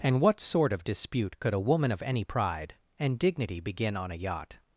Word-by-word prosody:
And 130 -2 +4
what 210 +6 +6
sort 155 - +3
of 90 -4 -4
dispute 105 +1 -2
could 115 - 0
a 100 - +1
woman 140 +3 +3
of 110 - -5
any 130 -6 -1
pride 100 - -2 0.3
and 135 -4 0
dignity 130 - +1
begin 100 +3 -3
on 95 -1 -5
a - - -7
yacht? 90 -2 -6
115 Hz, 215 wpm, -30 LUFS, 95-140 Hz, 0.3 s, what